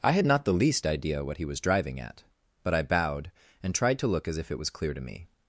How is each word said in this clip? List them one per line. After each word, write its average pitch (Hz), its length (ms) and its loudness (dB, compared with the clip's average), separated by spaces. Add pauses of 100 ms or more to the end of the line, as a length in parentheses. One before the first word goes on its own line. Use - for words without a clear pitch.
I - 80 4
had 185 140 4
not 143 200 4
the 98 80 4
least 127 320 2
idea 76 380 0
what 71 140 -6
he 80 80 -4
was 71 140 -6
driving 80 400 0
at, - 240 -14 (400)
but 90 100 0
I 80 80 4
bowed 78 500 0 (320)
and 92 100 -2
tried 127 260 2
to 143 80 0
look 85 200 0
as 80 100 -2
if 80 140 -6
it 67 80 -4
was 78 120 -6
clear 76 240 -4
to 67 60 -8
me. 64 280 -12 (200)